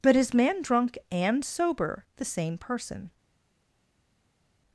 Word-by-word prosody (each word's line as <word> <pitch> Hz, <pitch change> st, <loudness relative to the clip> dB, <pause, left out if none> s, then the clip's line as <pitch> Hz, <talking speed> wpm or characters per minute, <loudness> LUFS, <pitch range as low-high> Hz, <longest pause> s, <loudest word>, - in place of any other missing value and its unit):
But 265 Hz, -1 st, +8 dB
is 260 Hz, -1 st, +3 dB
man 295 Hz, +10 st, +4 dB
drunk 245 Hz, -2 st, +2 dB
and 210 Hz, +10 st, +1 dB
sober 345 Hz, -1 st, -2 dB
the 265 Hz, -, -6 dB
same 165 Hz, -5 st, -3 dB
person? 245 Hz, +5 st, -8 dB
245 Hz, 115 wpm, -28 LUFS, 230-270 Hz, -, But